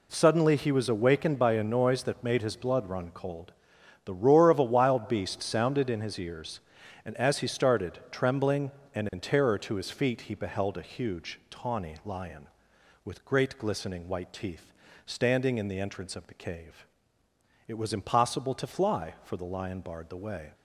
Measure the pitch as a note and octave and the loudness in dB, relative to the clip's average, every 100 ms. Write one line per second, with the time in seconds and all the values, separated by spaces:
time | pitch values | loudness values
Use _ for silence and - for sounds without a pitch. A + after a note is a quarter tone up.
0 | _ - D#3+ D#3+ D#3 D3 D3 C3+ A#2 G#2+ | _ 6 6 8 4 4 2 2 2 4
1 | B2 C#3+ E3+ C3+ B2 A2 G#2+ A#2+ B2+ B2+ | 4 4 2 2 4 4 0 2 2 0
2 | - - B2 A#2+ G#2+ - B2+ C3 F#2+ F#2 | -4 -4 -2 0 -2 -4 -2 -2 -2 -8
3 | F2 - F#2 E2+ F2 _ _ _ - _ | -8 -10 -10 -10 -16 _ _ _ -20 _
4 | - F2+ A#2+ D#3 E3+ D3 B2 B2 C3 C3 | -12 0 6 8 8 6 4 4 4 2
5 | G#2+ A2 F#2 - - A2 A#2+ C#3+ B2+ A2 | 0 -2 -2 -6 -4 0 2 0 -2 -2
6 | A2 G2 F2 D#2+ D#2 - _ - - - | -6 -6 -8 -8 -14 -16 _ -20 -20 -16
7 | - A2+ B2+ C#3 B2 - C3+ A#2 E2+ - | -14 0 0 0 -4 2 4 4 0 -8
8 | - - B2+ C3+ C#3 C#3+ C#3 - - G#2+ | -16 -2 0 2 0 0 -4 -10 -10 -6
9 | G#2 F2+ - C#3+ C3+ G2 - G#2 - - | -4 -6 0 2 4 2 -2 -6 -6 -2
10 | C3+ A#2 - G#2 F#2+ - G2 F2 - - | -2 -2 -8 -8 -6 -2 -2 -2 -12 -6
11 | A#2+ F2 - - _ - B2 A2+ E2 D#2+ | -6 -6 -10 -16 _ -12 -6 -6 -6 -12
12 | G#2 F#2 F2+ D2 C#2+ _ _ _ _ _ | -10 -10 -10 -14 -20 _ _ _ _ _
13 | G#2 F2 - C3+ C3 - G#2+ F#2+ G#2 F2+ | -14 -14 0 2 2 -2 -4 -4 -6 -8
14 | E2+ F#2 F#2 - G#2 D#2+ - _ - - | -6 -6 -6 -8 -8 -8 -18 _ -20 -20
15 | - - B2 B2+ C3 A#2+ G2+ F#2+ G2 - | -16 0 2 2 2 0 -2 -4 -6 -8
16 | F#2 F#2+ - - - E2 E2 - - _ | -12 -12 -14 -12 -10 -10 -14 -20 -20 _
17 | _ _ _ _ _ _ - A2+ G#2+ G#2 | _ _ _ _ _ _ -12 -6 -4 -4
18 | - A#2+ B2 - C3 B2+ - - G3 D3+ | 2 4 4 0 -4 -4 -6 0 0 0
19 | E2 - - F#2 F2+ F#2 F#2 F#2 F2 E2 | -4 -14 -10 -8 -6 -6 -6 -6 -8 -12
20 | E2 F2+ G#2+ F#2 D2+ _ | -12 -10 -8 -8 -12 _